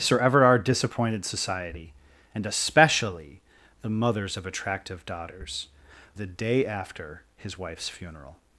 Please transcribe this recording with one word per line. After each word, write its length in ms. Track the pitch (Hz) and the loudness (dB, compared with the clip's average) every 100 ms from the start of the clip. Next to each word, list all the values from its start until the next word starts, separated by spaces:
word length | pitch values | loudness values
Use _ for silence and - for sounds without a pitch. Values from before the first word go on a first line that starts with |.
Sir 160 | - 120 | 4 4
Everard 460 | 127 139 127 123 | 6 8 8 8
disappointed 640 | 131 123 117 - 113 110 - | 4 2 0 0 -2 -2 -4
Society, 640 | 107 - 92 87 78 80 - - - _ | -6 -4 -4 -6 -10 -14 -20 -20 -20 _
and 140 | 110 104 | -6 -4
especially 920 | - - 151 156 - 110 87 73 - _ _ - _ | -2 2 6 6 6 -2 -6 -14 -20 _ _ -20 _
the 80 | 110 | -4
mothers 480 | 110 120 107 98 - | 0 0 0 -4 -8
of 100 | 92 | -8
attractive 580 | - - 98 - 90 | -8 -6 -6 -8 -14
daughters, 640 | - 87 85 92 98 - - - - - - 104 | -10 -10 -12 -12 -12 -12 -12 -20 -20 -20 -20 -12
the 80 | 101 | -12
day 400 | 87 113 127 104 | -6 0 2 0
after 560 | 104 90 - 80 82 _ _ | -4 -8 -12 -14 -16 _ _
his 180 | 101 85 | -14 -10
wife's 320 | 87 82 - | -10 -8 -12
funeral. 520 | - 87 78 67 78 _ | -12 -16 -16 -18 -20 _